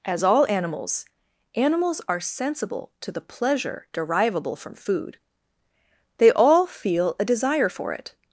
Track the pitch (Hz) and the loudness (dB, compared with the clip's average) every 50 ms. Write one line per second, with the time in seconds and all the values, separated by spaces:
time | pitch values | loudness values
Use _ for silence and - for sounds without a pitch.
0 | - 196 180 165 185 185 214 269 294 - 208 190 175 170 156 - - - - - | -4 -4 -2 0 2 4 6 4 4 2 0 -2 -2 -4 -6 -8 -8 -8 -8 -8
1 | - _ _ _ _ _ _ _ _ _ _ 226 254 302 320 339 349 349 320 - | -10 _ _ _ _ _ _ _ _ _ _ -2 0 0 0 0 0 -2 -4 -4
2 | - - 175 175 170 - - - 254 285 302 - - 196 - 90 - _ _ _ | -6 -6 -6 -6 -6 -10 -8 -6 -8 -8 -6 -6 -8 -6 -6 -10 -10 _ _ _
3 | - - 170 165 _ - - - 240 254 294 262 - 135 95 - - _ - 165 | -12 -10 -10 -10 _ -12 -8 -4 -2 0 0 -2 -2 -6 -8 -10 -14 _ -6 -6
4 | 160 151 165 180 220 233 196 165 - 135 - - - - - - - - 196 - | -4 -2 0 2 2 0 0 -4 -6 -6 -10 -8 -12 -18 -18 -10 -4 -2 -2 -2
5 | - - - _ _ _ _ _ _ _ _ _ _ _ _ _ _ _ _ _ | -4 -8 -14 _ _ _ _ _ _ _ _ _ _ _ _ _ _ _ _ _
6 | _ _ _ - 233 226 - - 233 277 320 349 370 349 - - - 202 170 170 | _ _ _ 6 6 6 8 8 6 6 6 4 4 0 -6 -6 -4 -2 0 2
7 | 180 180 - - 208 208 247 220 262 262 302 311 240 185 - - - 85 78 - | 0 0 0 -2 0 0 0 0 0 -2 0 0 -2 -2 -2 -6 -8 -8 -8 -8
8 | - - _ _ _ _ | -10 -16 _ _ _ _